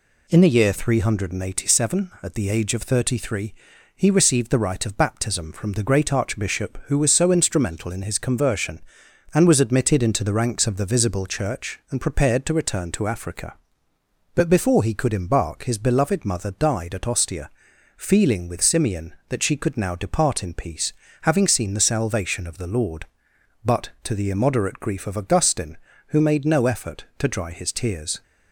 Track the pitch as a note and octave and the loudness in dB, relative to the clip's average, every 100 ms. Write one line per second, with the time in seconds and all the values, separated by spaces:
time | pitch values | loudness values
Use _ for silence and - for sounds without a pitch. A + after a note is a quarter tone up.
0 | _ _ _ E3+ F#3 A#2+ G#2 F#2+ - A2+ | _ _ _ 6 8 6 4 2 0 2
1 | G2 G#2 F#2+ F#2 F#2 - - - - F#3 | 2 0 -2 -6 -6 -6 0 0 2 -2
2 | F#3 - - - G2 A2 G#2 A2+ - B2 | -4 -8 -10 -4 -2 0 0 -4 0 0
3 | A#2 A#2+ - G#2 G#2+ - - - _ _ | 0 -4 -4 -6 -6 -12 -20 -20 _ _
4 | F#3+ G3 - B2 A#2 C3 G2 F2+ A2 - | 4 4 4 2 2 0 0 -2 -6 0
5 | D#3 _ - G2 D#2+ - G#2+ G2+ G2+ C#3 | -2 _ -6 -6 -8 -8 -4 -4 2 2
6 | D3 C3+ - - G2 - G#2+ - - C#3+ | 2 -2 -2 -4 -4 -4 -6 -8 -2 0
7 | D3 - F3+ F3+ - D#3+ A2 E2 F2+ F#2 | 2 4 4 4 2 0 0 -4 -8 -6
8 | G2 - - A#2+ C#3 G#2 - D#2+ - - | -6 -4 -2 0 0 -2 -6 -10 -18 -20
9 | - _ - D3+ F3 C#3 A#2+ B2+ - D3+ | -20 _ -2 4 6 6 4 2 2 2
10 | A#2 - G#2 G#2 A#2+ - A2+ G2 F#2+ A#2+ | 2 0 -2 0 -2 0 -2 -2 0 2
11 | A#2 F#2+ F#2+ - G2+ B2+ - - _ C3+ | 2 -2 -6 -6 -6 -6 -10 -14 _ -4
12 | - - C#3 B2 C3+ D#3+ - G2 F2+ - | 0 2 2 2 0 -2 -2 -6 -6 -4
13 | G#2+ A2+ - - - - _ _ _ _ | -4 -4 -8 -10 -12 -14 _ _ _ _
14 | _ _ _ - E3 F3 B3+ B3 G#2+ G#2+ | _ _ _ 0 4 4 4 4 2 0
15 | B2 G#2 F2+ C3+ D2+ - - A2 B2 B2 | -2 -2 0 0 0 -6 -6 -2 2 2
16 | C#3 G2+ G#2 F2 G#2 - D3+ A2 F2 F#2+ | 2 -2 -2 -4 -6 0 0 0 -6 -6
17 | A#2+ B2 - E2+ C#2 _ _ _ _ _ | -4 -2 -2 -4 -10 _ _ _ _ _
18 | - G3+ F3+ G2 F2 F2 - E3 C#3 F2 | 2 4 4 2 -4 -2 0 2 0 -2
19 | E2 - _ B2+ - D3+ D#3+ A#2 F#2+ E2+ | -10 -18 _ -6 -2 -2 -2 -2 -4 -4
20 | - - D3+ - F2+ - E2+ D#2 - - | -4 0 0 0 -6 -8 -10 -6 -8 -8
21 | - - - D#3+ G3 - G#2 G2+ - A2+ | -20 -4 0 2 2 0 0 0 0 0
22 | A2+ A2 F2+ - E2+ - F2+ A#2 G2 D#2+ | 0 -2 -2 -6 -8 -10 -4 -2 -2 -6
23 | - _ _ _ _ _ A#2 A#2 - _ | -14 _ _ _ _ _ 0 0 -2 _
24 | - G#2 G2 F#2+ C3 C3 G2 - - G2 | -4 -2 -2 2 2 2 -2 -4 -6 -6
25 | - G2+ F#2+ F3 - - D#2 - - - | -6 -8 2 2 2 -2 -8 -12 -20 -20
26 | _ D3+ D3+ D3+ C#3 D#3 B2 A#2 - D2+ | _ 2 4 2 2 2 2 -2 -8 -14
27 | - _ C3+ G#2 E2+ E2+ F2+ - A#2+ E2+ | -20 _ -2 -2 -8 -8 -8 -4 -4 -4
28 | D#2 - _ _ _ | -8 -10 _ _ _